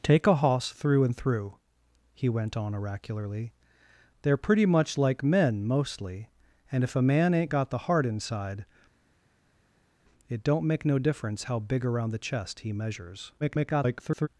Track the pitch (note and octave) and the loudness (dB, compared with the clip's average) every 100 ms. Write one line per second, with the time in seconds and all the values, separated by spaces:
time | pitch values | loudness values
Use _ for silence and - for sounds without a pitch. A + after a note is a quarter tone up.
0 | - D#3 G#3+ D#3+ C#3+ B2+ - - D3 C#3 | 4 4 6 4 4 2 -2 -4 2 4
1 | B2+ A#2+ C3+ A2+ G2+ - _ _ _ _ | 2 0 -2 -4 -6 -14 _ _ _ _
2 | _ - B2+ A2+ G#2+ A2+ G#2 G#2 G2+ G2 | _ -4 -2 0 -4 -4 -6 -6 -6 -8
3 | - G#2+ G2+ G#2 A#2 _ _ _ _ _ | -8 -8 -6 -8 -10 _ _ _ _ _
4 | _ _ D3 C#3 - G#3+ G3+ E3 D#3 - | _ _ 0 0 4 4 6 4 2 2
5 | C3+ C3 C#3 F#3+ D3 G#2 G#2 C#3 C#3 - | 0 2 2 4 4 2 0 0 -2 -6
6 | F#2+ F#2 A2 _ _ _ _ C3 B2+ C3+ | -10 -10 -14 _ _ _ _ -2 0 2
7 | C3 C#3+ F3 E3+ D#3+ D3 C3+ B2 - E3+ | 4 4 4 2 0 -2 -2 -4 0 0
8 | B2+ G#2+ - G#2+ G2 G2 G2+ _ _ _ | 2 -4 -6 -6 -6 -10 -14 _ _ _
9 | _ _ _ _ _ _ _ _ _ _ | _ _ _ _ _ _ _ _ _ _
10 | _ _ _ A#2 C#3+ D3+ D#3+ D#3 D3+ C#3 | _ _ _ -4 0 2 2 0 2 2
11 | C3+ D3 A2 G#2 - A#2+ G#2 C3 B2 A#2+ | 2 -2 -6 -6 -4 -6 -2 -2 0 -2
12 | A2+ A2 - B2+ F#2+ - A2 G#2 A2 G#2+ | -2 -6 -6 -6 -6 -10 -8 -4 -6 -8
13 | F2 F#2+ - _ D3 D#3 D3+ D3+ B2+ A#2+ | -12 -16 -18 _ -2 0 0 2 0 -2
14 | - - D#3 | -4 -2 -2